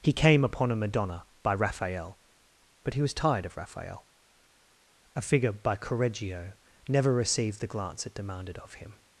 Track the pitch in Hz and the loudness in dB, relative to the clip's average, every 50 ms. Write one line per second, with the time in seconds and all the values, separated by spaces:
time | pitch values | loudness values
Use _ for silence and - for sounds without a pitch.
0 | - 156 139 - 147 156 151 143 135 120 - - 131 123 117 110 107 104 98 117 | 4 2 4 6 8 8 8 8 6 2 0 0 0 0 2 0 0 0 0 0
1 | 101 92 87 85 - _ _ _ _ 107 101 98 110 98 - - - 92 92 90 | 0 0 -4 -8 -12 _ _ _ _ 0 2 2 0 0 0 -4 -4 -4 -4 -6
2 | 82 87 95 _ _ _ _ _ _ _ _ _ _ _ _ _ _ 143 127 135 | -8 -10 -14 _ _ _ _ _ _ _ _ _ _ _ _ _ _ -4 -2 0
3 | 147 135 - - - 156 131 101 90 87 - - 85 - - - 85 90 92 - | -2 0 -2 0 2 2 2 2 -2 -6 -8 -10 -12 -10 -10 -10 -10 -10 -12 -14
4 | - _ _ _ _ _ _ _ _ _ _ _ _ _ _ _ _ _ _ _ | -16 _ _ _ _ _ _ _ _ _ _ _ _ _ _ _ _ _ _ _
5 | _ _ _ 139 - - 151 135 120 117 101 104 - 110 104 - - - 127 117 | _ _ _ -6 0 2 2 4 4 2 -2 0 -2 -2 -2 -2 -4 -4 0 0
6 | 123 120 107 - 107 95 90 87 85 95 - - _ - _ _ - - 135 139 | 0 0 0 -4 -8 -8 -8 -8 -10 -12 -14 -18 _ -20 _ _ -4 2 2 4
7 | 131 139 127 123 113 - - - 117 107 104 - - 101 - 107 98 90 - - | 4 4 4 4 2 2 0 0 0 -2 -2 -4 -8 -6 -4 -6 -6 -6 -6 -8
8 | - - - - 101 98 95 92 92 92 87 - - - - - - 101 104 - | -10 -8 -8 -8 -8 -8 -8 -8 -10 -10 -12 -12 -14 -16 -16 -16 -16 -16 -16 -20
9 | _ _ _ _ | _ _ _ _